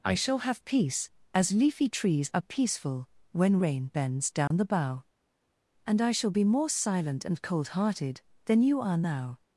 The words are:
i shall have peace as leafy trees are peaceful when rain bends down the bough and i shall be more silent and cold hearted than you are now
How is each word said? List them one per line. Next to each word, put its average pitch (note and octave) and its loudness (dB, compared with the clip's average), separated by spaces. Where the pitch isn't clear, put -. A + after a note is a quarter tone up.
i F#3+ 2
shall C4 -2
have B3 -4
peace F#3+ 0
as F#3 2
leafy C4+ 2
trees D3+ 0
are F3 0
peaceful C3+ -4
when F#3 4
rain C#3 0
bends C3+ -2
down D3+ 0
the G3 0
bough C3+ -4
and G#3+ 2
i A#3 2
shall A3 0
be G3+ 2
more C4+ 2
silent D#3+ -2
and E3+ -4
cold D#3 -2
hearted F3 -4
than A3+ 4
you C#4 2
are F3+ 0
now C3+ -4